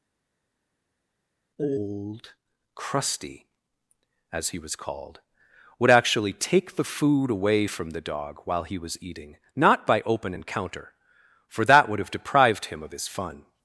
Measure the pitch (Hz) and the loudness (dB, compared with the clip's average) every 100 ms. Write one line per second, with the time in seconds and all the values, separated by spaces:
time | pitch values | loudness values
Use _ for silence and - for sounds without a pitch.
0 | _ _ _ _ _ _ _ _ _ _ | _ _ _ _ _ _ _ _ _ _
1 | _ _ _ _ _ - 147 139 101 101 | _ _ _ _ _ -8 -4 -4 -6 -8
2 | 101 110 - _ _ _ _ - - 143 | -10 -14 -18 _ _ _ _ -14 -4 -2
3 | - - 69 67 _ _ _ _ _ _ | -2 -6 -10 -16 _ _ _ _ _ _
4 | _ _ _ 82 - 87 78 - - 71 | _ _ _ -8 -6 -8 -10 -10 -10 -10
5 | 71 - _ _ _ _ - _ 123 120 | -12 -20 _ _ _ _ -20 _ 8 8
6 | - 123 104 95 - 185 - - 147 - | 6 0 -2 -4 0 0 0 -6 -6 0
7 | 147 143 135 101 101 107 104 - 82 80 | 2 2 0 0 2 2 0 -4 -8 -8
8 | 80 76 73 71 - 87 82 95 82 - | -8 -8 -8 -12 -4 -4 -4 -8 -8 -12
9 | 90 80 73 - _ - 170 247 - 110 | -12 -14 -16 -20 _ 2 4 4 2 0
10 | - 113 98 92 - 117 90 - - _ | 0 -2 -2 -10 -8 -6 -6 -10 -18 _
11 | _ _ _ _ _ - 110 143 123 104 | _ _ _ _ _ -2 8 8 8 -4
12 | 92 107 - 143 127 104 - 80 76 82 | -4 -8 0 4 6 4 -6 -12 -12 -12
13 | - - 90 71 - _ | -10 -8 -8 -10 -20 _